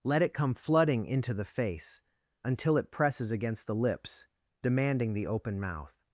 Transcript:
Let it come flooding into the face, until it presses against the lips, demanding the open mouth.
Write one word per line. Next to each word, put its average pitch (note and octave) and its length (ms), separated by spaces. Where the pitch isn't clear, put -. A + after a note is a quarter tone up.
Let D3 200
it E3 100
come C3+ 220
flooding D3+ 520
into B2+ 280
the G#2 100
face, - 580
until C#3 340
it - 120
presses B2+ 440
against A2+ 340
the G#2+ 80
lips, - 520
demanding B2+ 500
the G2+ 160
open G2+ 320
mouth. E2+ 540